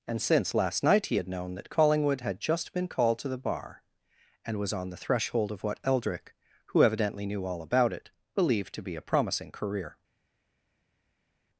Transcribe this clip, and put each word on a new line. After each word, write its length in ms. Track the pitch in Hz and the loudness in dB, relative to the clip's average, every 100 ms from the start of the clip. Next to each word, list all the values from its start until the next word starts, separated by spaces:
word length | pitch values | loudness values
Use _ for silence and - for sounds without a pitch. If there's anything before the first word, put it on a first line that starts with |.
| - | -4
And 140 | 117 | -4
since 340 | - 156 95 | 2 2 4
last 280 | 113 92 - | 0 0 2
night 240 | 143 202 - | 2 2 2
he 100 | 110 | -2
had 120 | 90 | -2
known 280 | 90 90 90 | -6 -4 -8
that 140 | - | -4
Collingwood 520 | - 151 151 147 135 | 4 4 4 2 0
had 180 | 120 98 | -2 -4
just 320 | - 165 - | -2 -2 -2
been 160 | 180 180 | -4 -4
called 300 | - 117 113 | 2 2 2
to 80 | 131 | -2
the 100 | 131 | -4
Bar, 460 | 120 80 - - _ _ _ _ _ _ - | -4 -4 -6 -16 _ _ _ _ _ _ -6
and 120 | 107 | -4
was 140 | 101 | -2
on 180 | 101 92 | -2 -4
the 80 | 92 | -8
threshold 540 | - 123 - 120 104 | 0 0 0 -2 -2
of 120 | 104 | -2
what 160 | 107 107 | -4 -2
Eldrick, 500 | - 131 110 90 - _ _ _ - | 0 0 0 -6 -10 _ _ _ -2
who 160 | 165 | 4
evidently 420 | 120 107 104 101 101 | 4 4 -2 -2 -4
knew 200 | 104 92 | -4 -4
all 160 | 87 | -6
about 300 | 80 127 120 | 0 2 2
it, 180 | 92 - _ _ | 0 -12 _ _
believed 400 | - 170 110 95 | -2 2 2 0
to 80 | - | -8
be 140 | 98 82 | -6 -8
a 60 | |
promising 500 | - 156 107 - 80 | 0 0 0 -4 -8
career. 460 | - 104 101 80 - _ _ _ _ _ _ _ _ _ _ _ _ _ _ _ | -6 -4 -4 -6 -12 _ _ _ _ _ _ _ _ _ _ _ _ _ _ _